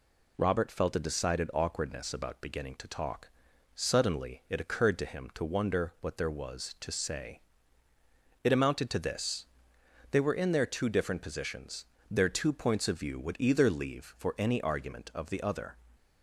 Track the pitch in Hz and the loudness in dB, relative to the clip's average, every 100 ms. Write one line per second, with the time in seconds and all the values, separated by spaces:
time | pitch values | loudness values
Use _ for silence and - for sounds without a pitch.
0 | _ _ _ - 90 101 107 - 90 87 | _ _ _ 2 2 4 0 0 2 2
1 | 78 - 90 85 82 73 82 - 73 - | -2 0 2 2 0 0 0 0 -6 -6
2 | - 69 64 - 76 73 67 65 - - | -8 -6 -6 -8 -8 -6 -8 -10 -10 -6
3 | 73 - - _ _ _ _ - - 123 | -4 -6 -14 _ _ _ _ -6 2 4
4 | 120 73 64 65 _ 80 - - 110 87 | 4 0 -4 -10 _ -4 -4 2 2 2
5 | - 73 65 - 80 95 101 90 82 - | -4 -6 -12 -6 -2 0 2 2 0 -4
6 | 87 - 82 73 65 65 - - - - | -8 -2 -2 -2 -8 -8 -10 -10 -8 -6
7 | - 71 65 - _ _ _ _ _ _ | -4 -6 -8 -14 _ _ _ _ _ _
8 | _ _ _ _ 123 127 135 139 127 95 | _ _ _ _ 4 6 4 2 0 0
9 | 73 - - - - - _ _ _ - | -2 -2 -4 -6 -10 -20 _ _ _ -20
10 | - 139 143 - 185 160 120 - 120 101 | 2 2 4 2 2 4 2 0 2 2
11 | - 90 - 76 69 65 65 - - _ | 2 -4 -4 -6 -6 -8 -10 -12 -14 _
12 | _ 104 92 - 156 143 123 107 - 85 | _ 2 4 4 0 2 0 2 0 -2
13 | 73 65 76 82 127 139 127 76 69 64 | -4 -4 -6 0 2 6 6 4 -4 -8
14 | - - 92 - 107 123 78 73 69 58 | -14 -4 -4 0 0 2 0 -2 -4 -12
15 | - - 90 95 104 85 55 - - - | -10 -8 -6 -2 -2 -4 -6 -14 -20 -20
16 | _ _ | _ _